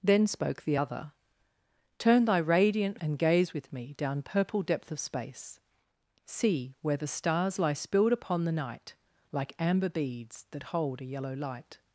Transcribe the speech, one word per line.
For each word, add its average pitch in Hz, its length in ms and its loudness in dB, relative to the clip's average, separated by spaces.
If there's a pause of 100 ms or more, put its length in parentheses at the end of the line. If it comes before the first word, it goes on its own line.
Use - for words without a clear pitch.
Then 202 240 6
spoke - 360 -4
the 147 140 2
other: 139 380 -4 (840)
"Turn 233 260 6
thy 202 140 4
radiant 196 640 2
And 151 180 -2
gaze 170 340 4
with - 180 -8
me 131 220 -10
down 139 300 -2
purple 196 400 -2
depth - 280 -2
of 151 80 -6
space. - 600 -10 (640)
See, 135 560 -2
where 147 160 0
the 143 100 -6
stars 175 520 -2
lie 156 140 2
spilled 208 400 2
upon 175 320 -2
the 165 60 0
night, 139 440 -6 (360)
Like 139 280 -4
amber 180 300 0
beads 123 640 -6
that 185 120 -10
hold 143 380 -4
a 135 40 -10
yellow 135 280 -6
light. 135 460 -10 (160)